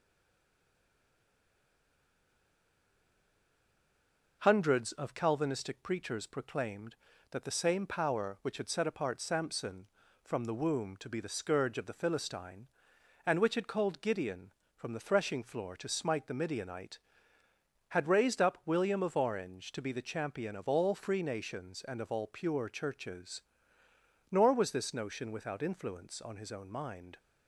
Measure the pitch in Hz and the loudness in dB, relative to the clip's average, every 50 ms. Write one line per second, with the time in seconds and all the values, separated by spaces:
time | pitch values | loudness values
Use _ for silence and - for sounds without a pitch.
0 | _ _ _ _ _ _ _ _ _ _ _ _ _ _ _ _ _ _ _ _ | _ _ _ _ _ _ _ _ _ _ _ _ _ _ _ _ _ _ _ _
1 | _ _ _ _ _ _ _ _ _ _ _ _ _ _ _ _ _ _ _ _ | _ _ _ _ _ _ _ _ _ _ _ _ _ _ _ _ _ _ _ _
2 | _ _ _ _ _ _ _ _ _ _ _ _ _ _ _ _ _ _ _ _ | _ _ _ _ _ _ _ _ _ _ _ _ _ _ _ _ _ _ _ _
3 | _ _ _ _ _ _ _ _ _ _ _ _ _ _ _ _ _ _ _ _ | _ _ _ _ _ _ _ _ _ _ _ _ _ _ _ _ _ _ _ _
4 | _ _ _ _ _ _ _ _ - 202 214 214 165 156 131 123 117 - - - | _ _ _ _ _ _ _ _ 8 8 8 8 8 6 6 4 4 -2 -6 -6
5 | 147 - - - 180 165 151 139 151 139 135 - - - 127 _ _ - 185 180 | -8 -8 -4 2 4 4 4 4 2 0 -2 -2 -4 -8 -8 _ _ -4 -4 -4
6 | - - 127 107 - - - 139 - - - 151 127 110 98 101 107 113 - _ | -2 -4 -4 -4 -6 -6 -10 -10 -10 -4 -4 -2 -2 -2 -4 -10 -12 -14 -16 _
7 | _ - - _ _ _ - 131 - 135 - - - 170 175 196 202 - - 185 | _ -20 -20 _ _ _ -8 -6 -6 -4 -4 2 2 2 2 2 -2 -4 -2 0
8 | 160 147 127 110 101 98 101 - _ 147 - - - - - 175 165 151 - - | 2 2 2 0 -2 -4 -6 -4 _ -6 -4 -4 -6 -4 0 0 0 0 0 -2
9 | 151 131 113 - - - 175 160 160 147 - - - 101 92 95 92 _ _ _ | -2 -2 -2 -4 -2 0 0 0 0 -2 -4 -4 -4 -6 -8 -10 -16 _ _ _
10 | _ _ _ _ _ - - 135 117 113 113 117 147 165 156 127 107 95 95 - | _ _ _ _ _ -2 -2 -2 0 -2 -2 0 2 2 2 2 0 -4 -8 -12
11 | - 113 113 113 95 98 - - - - 156 143 135 123 110 135 98 - 120 - | -10 -6 -6 -6 -4 -4 -8 -6 0 2 4 4 4 2 0 -4 -6 -6 -8 -2
12 | - 170 165 135 - - - 95 90 90 92 95 123 _ _ _ _ _ _ _ | -2 0 0 0 -2 -4 -6 -8 -10 -12 -14 -16 -20 _ _ _ _ _ _ _
13 | _ _ _ _ _ 180 160 170 214 226 - 240 - - - 214 208 196 165 - | _ _ _ _ _ 0 4 4 4 4 2 0 -4 -2 0 2 2 2 0 -2
14 | - 208 220 202 147 104 92 90 92 95 _ _ _ _ _ _ - 120 117 110 | -2 0 0 0 0 -2 -4 -6 -12 -20 _ _ _ _ _ _ -8 -6 -6 -8
15 | - - 196 202 - - 156 131 113 - - 123 98 90 92 - - - - - | 0 4 4 4 4 4 -2 -4 -4 -4 -6 -6 -4 -4 -8 -10 -6 -6 -4 -2
16 | - 160 160 151 - - 123 127 165 160 156 113 95 90 90 90 98 - - - | 0 0 0 0 0 -4 -2 -2 0 0 0 -2 -4 -4 -8 -10 -10 -12 -16 -20
17 | _ _ _ _ _ _ _ _ _ _ _ _ _ _ _ _ _ _ - 175 | _ _ _ _ _ _ _ _ _ _ _ _ _ _ _ _ _ _ 0 0
18 | 143 151 185 202 240 262 220 - 185 185 - - _ 160 160 175 185 196 202 196 | 4 6 6 6 6 4 4 4 4 4 4 0 _ 2 4 4 4 4 2 2
19 | 185 175 - 151 131 120 107 98 92 90 92 95 - - - - 127 135 123 123 | 0 2 4 2 2 2 2 -2 -4 -8 -12 -14 -14 -10 -10 -6 -4 -4 -4 -4
20 | - - - 165 151 147 - 131 117 107 104 98 92 135 135 160 180 196 202 - | -6 -4 -4 -2 -4 -2 -4 -4 -6 -6 -6 -4 0 2 4 4 4 4 0 -2
21 | - - 196 196 175 147 123 110 101 - - 98 90 92 92 - - - 127 117 | -2 -2 0 0 0 0 -2 -2 -4 -6 -8 -8 -10 -10 -14 -12 -10 -8 -6 -6
22 | 113 - 117 110 107 - - - - 170 151 139 117 104 - - 151 143 131 - | -4 -4 -2 -4 -4 -6 -8 -4 -2 0 0 0 -2 -4 -4 -4 -4 -4 -6 -6
23 | - 117 90 90 90 - - - _ _ _ _ _ _ _ _ _ _ _ _ | -10 -10 -10 -10 -10 -12 -12 -12 _ _ _ _ _ _ _ _ _ _ _ _
24 | _ _ _ _ _ _ 190 190 214 247 269 240 196 - - 131 - - - 127 | _ _ _ _ _ _ 6 8 8 8 8 6 2 2 2 -2 -2 -2 -4 -4
25 | 107 101 - - 135 110 107 104 - 110 98 101 147 175 190 - - 117 92 87 | -4 -4 -6 -6 -6 -6 -6 -6 -4 -6 -4 -2 -4 -4 -4 -4 -6 -8 -6 -8
26 | 95 104 - - - 117 110 98 110 101 113 98 98 95 107 127 151 131 101 90 | -12 -14 -14 -12 -10 -12 -10 -10 -10 -10 -10 -10 -10 -8 -8 -6 -6 -6 -8 -10
27 | 90 90 87 - _ _ _ _ _ | -12 -16 -18 -20 _ _ _ _ _